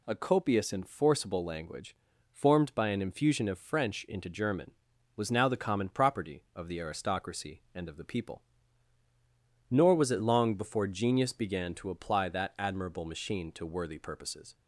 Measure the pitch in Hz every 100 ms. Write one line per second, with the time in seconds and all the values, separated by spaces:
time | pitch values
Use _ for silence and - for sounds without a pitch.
0 | - 107 - 185 165 113 - 98 92 -
1 | 147 147 101 92 85 80 80 67 - _
2 | _ _ _ - 143 151 147 - 107 101
3 | 95 - 151 143 107 92 - 156 120 -
4 | - 101 90 87 107 92 67 _ _ _
5 | _ - 104 120 131 127 - 101 95 -
6 | 135 120 80 76 _ 92 85 85 80 -
7 | 104 92 - 85 76 73 _ 90 82 80
8 | 80 120 - - _ _ _ _ _ _
9 | _ _ _ _ _ _ _ 127 175 175
10 | 131 113 110 117 117 98 104 110 98 92
11 | 120 127 127 - 107 95 87 82 95 87
12 | - 104 92 92 95 - 98 95 92 82
13 | 80 80 - 101 82 - 85 87 82 78
14 | - 78 - 76 - _